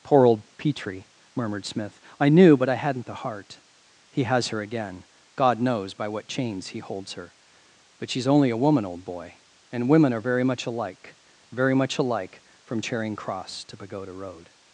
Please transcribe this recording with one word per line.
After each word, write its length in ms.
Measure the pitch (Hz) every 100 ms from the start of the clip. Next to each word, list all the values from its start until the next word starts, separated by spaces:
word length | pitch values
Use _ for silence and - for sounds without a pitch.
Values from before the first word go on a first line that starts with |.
"Poor 220 | - 143
old 160 | 123 110 - -
Petrie," 480 | 156 139 104 95 - _ _
murmured 280 | - 113 101
Smith 380 | - - 104 _ - -
"I 80 | 143
knew, 300 | 160 185 139
but 120 | 127
I 40 |
hadn't 320 | 120 147 131
the 160 | 117 113
heart 380 | 131 104 - - _ _ _ _ _
He 140 | -
has 240 | 117 127 117
her 120 | 110
again 460 | 104 113 101 92 - _ _
God 240 | - 127 110
knows 340 | 123 117 95
by 140 | - 107
what 200 | 107 -
chains 420 | - 120 98 -
he 100 | 113
holds 340 | - 98 95
her. 200 | - 87 _ _ _ _ _ _ _
But 100 | 120
she's 180 | 131 120
only 220 | 147 135
a 80 | 113
woman, 280 | 139 147
old 200 | 101 87
boy, 320 | 92 87 85 - _ _ _
and 180 | 120 120
women 220 | 160 143
are 100 | 117
very 220 | 120 123
much 220 | 131 123
alike 500 | - 117 101 - - _ _ _ _
very 240 | 113 131
much 240 | 131 131 -
alike 420 | 131 113 95 - _ _
from 160 | _ 117
Charing 380 | - 117 110 104
Cross 480 | - 95 - - -
to 100 | 101
Pagoda 380 | 98 101 95
Road." 380 | 92 95 85 85 _ _